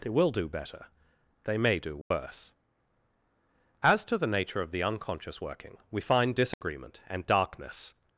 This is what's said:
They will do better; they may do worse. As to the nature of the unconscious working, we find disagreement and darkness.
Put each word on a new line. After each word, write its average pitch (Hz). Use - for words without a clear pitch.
They -
will 147
do 92
better; -
they 110
may 113
do 78
worse. -
As 160
to 233
the 170
nature 101
of 82
the 90
unconscious 90
working, -
we 104
find 123
disagreement 76
and 92
darkness. -